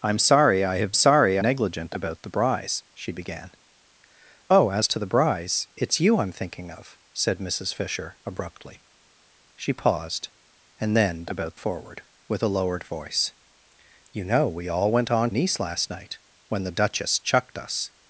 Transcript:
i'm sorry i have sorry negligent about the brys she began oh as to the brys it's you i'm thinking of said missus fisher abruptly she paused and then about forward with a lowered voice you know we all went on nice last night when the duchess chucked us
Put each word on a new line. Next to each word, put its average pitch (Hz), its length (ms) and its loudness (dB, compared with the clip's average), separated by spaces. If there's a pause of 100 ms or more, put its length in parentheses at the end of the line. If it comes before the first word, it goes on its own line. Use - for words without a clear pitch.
i'm 107 160 0
sorry 123 460 6
i 92 120 0
have 101 160 0
sorry 117 480 6
negligent 104 520 0
about 85 280 -6
the 98 80 -10
brys 113 540 -2 (100)
she - 180 -10
began 85 400 -10 (1000)
oh 165 200 8
as 104 180 0
to - 100 -2
the 104 80 -2
brys 104 720 0
it's - 240 -2
you 208 180 4
i'm 98 140 -2
thinking 90 380 -8
of - 280 -18 (140)
said 95 280 -2
missus 92 320 -6
fisher 85 520 -6
abruptly - 600 -10 (720)
she - 180 -4
paused 82 560 -2 (500)
and 107 160 0
then 85 340 2
about 85 280 -6
forward 82 480 -8 (260)
with 104 140 -2
a 101 120 0
lowered 92 300 0
voice - 500 -6 (760)
you 104 120 -6
know 117 240 2
we 87 200 -6
all 92 240 2
went 120 200 2
on 117 180 2
nice 131 300 -2
last 87 300 -4
night 82 300 -12 (300)
when 98 160 -2
the 90 80 -4
duchess - 460 0
chucked - 380 -2
us - 340 -8 (180)